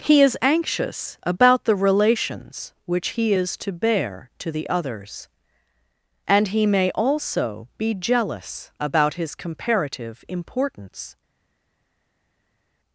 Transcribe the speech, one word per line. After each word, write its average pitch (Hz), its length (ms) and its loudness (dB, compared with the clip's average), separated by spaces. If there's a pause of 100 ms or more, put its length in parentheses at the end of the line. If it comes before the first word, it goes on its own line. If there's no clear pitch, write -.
He 294 220 6
is 269 180 4
anxious - 800 -2
about 247 440 4
the 214 100 4
relations 202 960 0 (120)
which 175 240 -2
he 226 240 0
is 185 260 0
to - 140 -6
bear 170 680 -2
to - 120 -6
the 156 200 -4
others, 123 580 -6 (1000)
and 208 200 4
he 214 200 2
may 190 240 2
also 147 760 -2 (100)
be 220 180 -2
jealous 185 760 -4 (100)
about 151 340 2
his 170 200 -6
comparative 156 920 -4
importance. 180 880 -6 (1800)